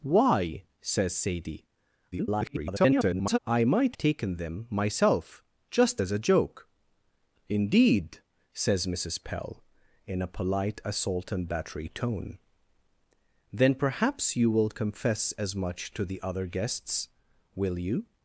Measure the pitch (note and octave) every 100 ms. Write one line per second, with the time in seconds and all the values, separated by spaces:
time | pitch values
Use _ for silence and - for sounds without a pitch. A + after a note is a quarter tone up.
0 | C3+ F3+ C4 B2 F2+ - _ _ - -
1 | F#2 - G2+ F2 E2 D#2 _ _ _ _
2 | _ F2+ G#3 G#2 - E2+ D#2 G2 - C4+
3 | G2 F2+ G2 A2+ - A#2+ A#2 G3 C4+ -
4 | D3+ D3+ G2 E2+ E2 E2+ A2+ G2+ G#2 -
5 | G#3 A#2+ - - _ _ _ - A#3+ -
6 | F#2 G#2 A2+ F#3 E2+ - - _ _ _
7 | _ _ _ _ _ G#2 G#2 G#3+ B3+ A2
8 | D#2+ - _ _ _ - - G2 F2+ F2
9 | E2+ - - - - - _ _ _ _
10 | - F#2 F2+ - F#2 F#2+ G2+ - G#2+ -
11 | - F2+ - F#2+ E2+ E2 - D#2 E2 -
12 | A#2+ G2 D2+ - _ _ _ _ _ _
13 | _ _ _ _ _ G#2 C3 C3+ C#3 -
14 | B3 C#4+ - - A#2 A2 G#2+ - G#2+ -
15 | - G#2 - - G2+ G2 F2+ F2 - -
16 | F#2 F#2+ F#2+ F#2 F2+ F#2 A#2 - - -
17 | - _ _ _ _ - F#2+ F2+ F2+ C#3
18 | A#3 _